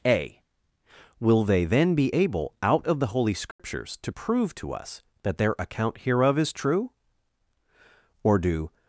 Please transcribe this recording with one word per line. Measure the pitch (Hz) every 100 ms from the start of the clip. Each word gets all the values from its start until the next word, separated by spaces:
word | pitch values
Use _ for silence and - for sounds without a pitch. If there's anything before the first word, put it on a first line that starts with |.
A. | 127 104 67 - _ _ _ _ _ - - _
Will | 113 113
they | 104 95
then | 85 117 175
be | 156 131
able | 147 190 90 76 _
out | 98 151 -
of | 151
the | 127
Holy | 123 110
Scriptures | 95 - - - 67 57 -
to | -
prove | - - 240 208
to | - 71
us | 55 - - _ _
that | 104 87
their | 110 -
account | 92 - 113 -
hereof | 127 123 135 139
is | 156
true? | - 139 175 254 _ _ _ _ _ _ _ _ _ _ _ _ _
or | 110 101
do | 87 82 78 _